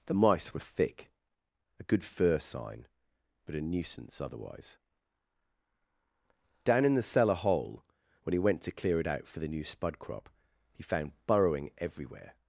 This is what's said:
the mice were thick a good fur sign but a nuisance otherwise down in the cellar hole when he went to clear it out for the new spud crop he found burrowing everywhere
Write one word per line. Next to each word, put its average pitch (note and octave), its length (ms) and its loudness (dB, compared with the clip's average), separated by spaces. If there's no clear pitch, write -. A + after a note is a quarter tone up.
the - 80 -2
mice G2 400 4
were - 60 -6
thick - 520 -4
a - 40 -16
good G2+ 200 2
fur E2+ 360 2
sign A1 480 -10
but D2+ 100 -10
a D2+ 60 -4
nuisance D#2+ 580 -6
otherwise A1+ 580 -12
down A#2+ 220 4
in C#3 100 6
the B2+ 60 2
cellar A2 320 4
hole F2 500 0
when E2+ 100 -2
he F2+ 60 2
went F2+ 240 2
to F#2 80 -6
clear F2 280 0
it E2 80 -4
out D2 200 -6
for - 120 -12
the D#2 80 -4
new D#2 160 -6
spud - 360 -6
crop - 300 -12
he - 120 -18
found D2+ 300 -4
burrowing E2+ 520 2
everywhere A#1+ 580 -10